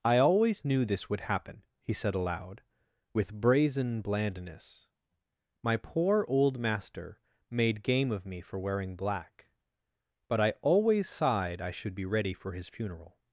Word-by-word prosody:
"I 120 Hz, +1 st, +5 dB
always 195 Hz, -, +5 dB
knew 135 Hz, -2 st, +3 dB
this 100 Hz, -5 st, -2 dB
would -, -, -2 dB
happen," -, -, -4 dB, 0.2 s
he -, -, -4 dB
said 100 Hz, -2 st, -1 dB
aloud 90 Hz, +1 st, -4 dB, 0.5 s
with 105 Hz, -1 st, -1 dB
brazen 125 Hz, +1 st, +3 dB
blandness. 100 Hz, -5 st, -5 dB, 0.7 s
"My 115 Hz, -1 st, +2 dB
poor 190 Hz, -, +1 dB
old 135 Hz, 0 st, +3 dB
master 110 Hz, -4 st, -4 dB, 0.3 s
made 115 Hz, -3 st, +1 dB
game 130 Hz, 0 st, +2 dB
of 100 Hz, -3 st, -4 dB
me 90 Hz, -2 st, -9 dB
for 95 Hz, +2 st, -9 dB
wearing 95 Hz, -1 st, -3 dB
black; 95 Hz, -2 st, -6 dB, 0.8 s
but 115 Hz, -2 st, +1 dB
I 105 Hz, 0 st, +5 dB
always 205 Hz, +1 st, +4 dB
sighed 95 Hz, -8 st, 0 dB
I 90 Hz, 0 st, -4 dB
should 95 Hz, +2 st, -7 dB
be 95 Hz, -, -6 dB
ready 100 Hz, -1 st, 0 dB
for 95 Hz, 0 st, -9 dB
his 90 Hz, 0 st, -9 dB
funeral." 90 Hz, -6 st, -10 dB
105 Hz, 155 wpm, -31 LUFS, 95-130 Hz, 0.8 s, I